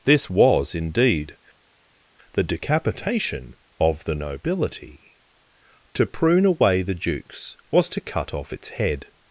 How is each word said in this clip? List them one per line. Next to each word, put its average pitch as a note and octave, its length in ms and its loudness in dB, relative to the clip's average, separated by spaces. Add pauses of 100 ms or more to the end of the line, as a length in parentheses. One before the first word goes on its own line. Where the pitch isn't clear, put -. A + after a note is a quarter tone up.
This D3 260 4
was, F2+ 440 4
indeed, E2 640 0 (960)
the F#2+ 100 0
decapitation F2+ 1120 -4 (240)
of D#2+ 240 2
the D#2 120 -2
nobility. D2 1000 -6 (760)
To A#2+ 120 2
prune F3 400 2
away G#2 360 4
the F#2 120 -2
dukes - 640 -6 (160)
was E3+ 180 4
to - 100 -4
cut - 340 -6
off D2 200 -8
its - 180 -10
head. D#2 360 -4 (240)